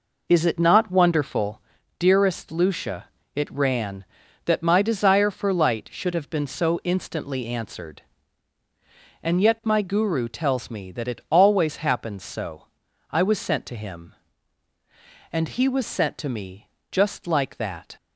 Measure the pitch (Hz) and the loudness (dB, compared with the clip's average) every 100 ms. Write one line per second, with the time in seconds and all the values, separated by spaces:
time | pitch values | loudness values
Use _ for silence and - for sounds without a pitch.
0 | _ _ _ 175 170 - 170 202 220 180 | _ _ _ 4 4 2 6 6 4 2
1 | 175 160 139 120 104 107 _ _ _ _ | 4 2 -2 -4 -4 -8 _ _ _ _
2 | 180 196 196 175 - 165 185 180 - 90 | 2 4 2 -2 -8 0 0 0 -6 -8
3 | - _ _ - 143 135 139 123 104 98 | -12 _ _ -6 -4 -2 0 0 -4 -8
4 | - _ _ _ - 165 165 180 202 220 | -14 _ _ _ -2 0 4 2 2 2
5 | 202 196 208 - 202 185 143 117 - - | 2 4 2 -2 -2 2 2 0 -6 -6
6 | 180 170 143 151 143 - 165 170 175 185 | -4 -4 -4 -4 -4 -2 -2 0 -2 -4
7 | - 160 - 135 113 120 110 - 80 76 | -4 -8 -4 -6 -4 -6 -6 -10 -14 -14
8 | _ _ _ _ _ _ _ _ _ _ | _ _ _ _ _ _ _ _ _ _
9 | - _ 165 175 208 226 220 214 185 202 | -20 _ -2 2 2 2 0 0 0 0
10 | 220 151 117 - 151 127 - 110 95 90 | 0 0 -2 -2 -2 -2 -4 -10 -8 -6
11 | 117 120 _ 165 202 202 160 - 156 123 | -6 -6 _ 4 6 4 -2 -2 -2 -2
12 | 113 101 - - 90 78 _ _ _ _ | -4 -10 -10 -8 -8 -10 _ _ _ _
13 | _ 156 190 214 - 147 - 113 104 85 | _ 0 0 0 -2 -4 -4 -10 -8 -10
14 | 85 _ _ _ _ _ _ _ _ _ | -14 _ _ _ _ _ _ _ _ _
15 | - - _ 160 160 - 262 262 226 - | -20 -20 _ -4 -4 0 0 0 -2 -2
16 | 156 - 143 117 95 98 _ _ _ - | -2 -2 -6 -4 -6 -12 _ _ _ 0
17 | 202 - 175 156 135 - 104 85 - - | 0 -2 -2 0 0 -4 -6 -6 -14 -20
18 | _ | _